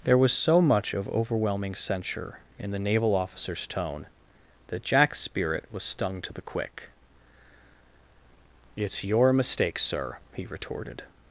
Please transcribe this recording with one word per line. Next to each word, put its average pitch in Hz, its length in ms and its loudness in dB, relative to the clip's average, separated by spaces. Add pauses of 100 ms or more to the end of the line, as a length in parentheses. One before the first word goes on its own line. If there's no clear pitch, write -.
There 127 140 6
was 127 160 6
so 165 280 4
much 120 340 4
of 101 180 -2
overwhelming 104 640 0
censure - 640 -6 (200)
in 101 120 -6
the 98 80 -4
naval 107 340 2
officer's 92 540 -2
tone 78 380 -6 (680)
that 95 120 -6
Jack's - 380 2
spirit - 500 -4
was - 120 -4
stung 95 400 -2
to - 100 -12
the - 80 -10
quick. - 480 -8 (1900)
"It's 104 280 -4
your 113 280 4
mistake, 123 460 2
sir," 67 400 -2 (140)
he - 160 -8
retorted. - 560 -10 (280)